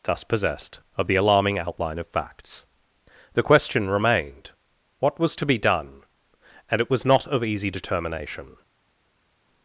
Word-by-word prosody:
Thus -, -, -2 dB
possessed -, -, -3 dB, 0.2 s
of -, -, -2 dB
the 95 Hz, -, +3 dB
alarming 100 Hz, 0 st, +4 dB
outline 85 Hz, -1 st, -5 dB
of 85 Hz, -, -8 dB
facts, -, -, -7 dB, 0.7 s
the -, -, +2 dB
question 95 Hz, -, +4 dB
remained, 100 Hz, -9 st, 0 dB, 0.5 s
what 140 Hz, +5 st, 0 dB
was 165 Hz, -2 st, +1 dB
to 155 Hz, -, -3 dB
be 135 Hz, -5 st, +3 dB
done 70 Hz, -8 st, 0 dB, 0.7 s
and 110 Hz, -, +2 dB
it 120 Hz, -, -1 dB
was 130 Hz, -2 st, +1 dB
not 135 Hz, 0 st, +5 dB
of 135 Hz, -5 st, -1 dB
easy 105 Hz, -2 st, -2 dB
determination. 85 Hz, -4 st, -6 dB
100 Hz, 145 wpm, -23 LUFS, 85-115 Hz, 0.7 s, not